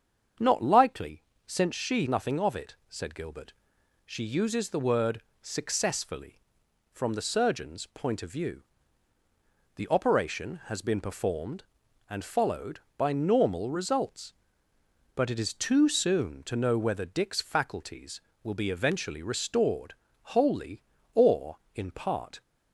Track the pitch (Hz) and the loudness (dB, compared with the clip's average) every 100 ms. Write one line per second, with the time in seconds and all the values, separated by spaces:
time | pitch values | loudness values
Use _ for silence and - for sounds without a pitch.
0 | _ _ _ _ 240 - 120 214 254 - | _ _ _ _ 0 2 6 6 6 0
1 | 76 78 _ _ - - 180 - - 254 | -10 -12 _ _ -8 0 0 0 -2 0
2 | 131 120 - 147 202 101 65 - _ - | 2 0 0 0 0 -2 -10 -20 _ -10
3 | 80 78 82 73 73 _ _ _ _ _ | -8 -8 -10 -10 -16 _ _ _ _ _
4 | _ - 110 143 220 233 208 160 127 120 | _ -8 -4 0 0 -2 -2 0 4 4
5 | 113 113 _ _ - - - - 202 - | 2 -2 _ _ -8 -8 -4 -2 0 -2
6 | - 76 69 _ _ _ _ _ _ - | -6 -10 -10 _ _ _ _ _ _ -4
7 | 120 107 - 214 240 143 71 80 - - | -2 -2 -2 0 0 0 -8 -12 -14 -6
8 | 139 110 87 139 156 69 _ _ _ _ | -4 -4 -4 -6 -6 -8 _ _ _ _
9 | _ _ _ _ _ _ _ - 104 170 | _ _ _ _ _ _ _ -10 0 2
10 | 254 147 82 - 95 170 - 104 113 107 | 4 4 2 -6 -8 -10 -8 -4 0 -2
11 | 98 - 101 80 90 185 _ _ _ _ | -2 -2 0 0 -6 -10 _ _ _ _
12 | _ 104 - - 208 76 90 - _ - | _ -10 -2 0 0 -2 -8 -12 _ -2
13 | 139 143 160 247 151 87 113 160 185 269 | 0 2 4 4 4 0 -4 -6 -2 -2
14 | - - - _ _ _ _ _ _ _ | -2 -8 -18 _ _ _ _ _ _ _
15 | _ - 123 117 104 - - 269 302 - | _ -2 -2 0 -4 -4 2 4 6 4
16 | 175 190 98 69 - 120 123 117 110 101 | 2 0 -2 -6 -6 0 2 2 2 -2
17 | 90 - 202 - - 156 139 90 - 64 | -4 -2 -2 -4 0 0 0 -6 -10 -16
18 | 67 - _ _ 113 101 101 90 127 185 | -14 -16 _ _ -6 -2 -2 2 2 0
19 | - 85 82 85 - 233 185 76 - - | -4 -8 -6 -4 0 2 2 2 -8 -20
20 | _ _ - 233 285 233 - 101 _ _ | _ _ 0 2 4 0 -6 -14 _ _
21 | _ - 240 82 71 - _ - 92 - | _ 6 6 6 -2 -14 _ -8 -8 -6
22 | - 117 - - _ _ _ | -4 -4 -6 -18 _ _ _